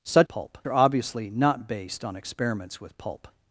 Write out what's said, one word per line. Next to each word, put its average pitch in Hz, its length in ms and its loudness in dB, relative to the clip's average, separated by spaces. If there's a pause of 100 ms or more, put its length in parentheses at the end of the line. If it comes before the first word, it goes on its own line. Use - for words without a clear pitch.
Such - 260 6
pulp - 380 -10
are 131 60 -6
obviously 127 580 2
not 123 380 0
based 101 360 -8
on 101 120 -8
experiments 98 640 -6
with - 180 -18
pulp. - 300 -12 (220)